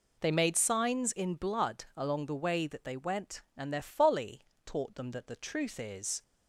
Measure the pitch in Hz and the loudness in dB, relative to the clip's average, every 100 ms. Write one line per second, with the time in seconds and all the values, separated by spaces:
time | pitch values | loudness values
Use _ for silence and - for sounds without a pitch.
0 | _ _ 165 160 165 165 - 226 240 254 | _ _ 2 4 4 4 2 2 2 0
1 | 240 - 185 170 190 220 147 113 - - | 0 0 -2 0 -2 0 0 -2 -14 -4
2 | 139 147 147 143 170 170 156 143 - 131 | 0 0 0 -2 0 0 -2 -6 -8 -6
3 | 156 196 190 - _ - 139 147 - - | -2 -4 -4 -14 _ -10 -4 -4 -6 6
4 | 311 196 110 - _ _ - 156 135 - | 6 6 -4 -12 _ _ -4 -2 -2 -4
5 | 127 123 - 120 - 302 269 - 110 98 | -6 -6 -8 -10 -6 -4 -4 -4 -8 -6
6 | 98 - _ _ | -4 -4 _ _